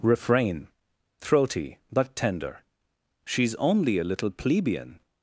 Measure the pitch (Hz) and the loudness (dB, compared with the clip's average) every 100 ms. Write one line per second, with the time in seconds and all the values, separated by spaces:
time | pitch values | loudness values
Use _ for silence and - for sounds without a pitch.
0 | 113 117 - 123 113 80 - _ _ _ | 4 2 4 2 2 -4 -10 _ _ _
1 | _ _ - 151 131 90 69 - _ 123 | _ _ 2 2 4 -2 -8 -12 _ -2
2 | 131 - 117 90 69 - _ _ _ _ | -2 -2 -2 -2 -8 -12 _ _ _ _
3 | _ _ - - 120 110 147 214 143 95 | _ _ -8 -2 -2 0 0 2 2 0
4 | 85 92 107 - 127 185 156 80 62 - | -2 -2 -4 -4 0 0 0 -4 -8 -20
5 | _ _ | _ _